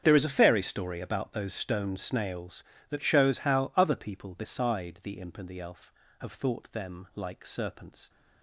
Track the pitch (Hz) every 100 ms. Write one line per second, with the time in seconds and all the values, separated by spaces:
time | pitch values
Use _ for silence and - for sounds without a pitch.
0 | 160 151 143 - 208 110 - - 90 87
1 | 90 101 - 110 98 - - 110 98 95
2 | - 120 101 90 87 - - - _ 147
3 | - 151 135 131 147 135 135 - 175 127
4 | - 98 101 87 - - 123 107 87 85
5 | 104 98 90 95 92 92 87 87 - _
6 | _ _ 110 - 131 117 - 113 95 87
7 | 95 - 92 95 - - 104 - 85 -
8 | - _ _ _